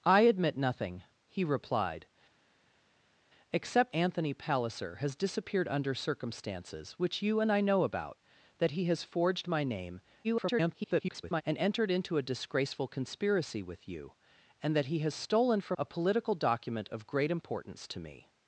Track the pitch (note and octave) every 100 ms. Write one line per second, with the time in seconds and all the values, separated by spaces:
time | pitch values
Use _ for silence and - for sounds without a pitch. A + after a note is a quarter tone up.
0 | E3+ G3 A#3 F#3+ E3 C3 C3+ - F#2+ F2+
1 | - _ _ - E3 C3+ - A#2 F#2 E2
2 | - _ _ _ _ _ _ _ _ _
3 | _ _ _ _ _ F3 - A#3+ B3 D#3+
4 | F3+ F3 D#3 C3+ - C3+ A#2 - F2+ F2+
5 | C#3 C3+ F#3+ - - G3 E3+ C#3 C3+ C3
6 | - C#3+ A#2+ - - F#2 F2+ D#2 D#2 -
7 | F3 - G#3 G#3+ A3 G#3 G3+ G3 C3 F#2+
8 | D2+ - _ - - _ E3 D3+ F3 E3
9 | - F3 F3 F#3 F3 D#3 C#3 G2+ F2+ F2+
10 | _ _ A3 A3+ F#3 A#3+ E3 - - F3
11 | F#3 - B2 E3 D3+ D#3 F#3 G#3 G#3+ F3+
12 | F3+ D#3+ B2+ B2 - C#3 C#3 - C3 -
13 | B2+ - G3+ G3+ D3 A2 F2+ E2+ - E2
14 | C#2+ _ _ - _ _ D3+ D3+ C3 D#3+
15 | D3+ - - G#3+ B3+ G#3+ - F3 C#3+ -
16 | F3 G3+ - F3+ C3+ A#2 - A2 G#2 A2+
17 | - C#3 D3+ E3+ - G#2+ - - - F#2+
18 | D#2+ C2 _ _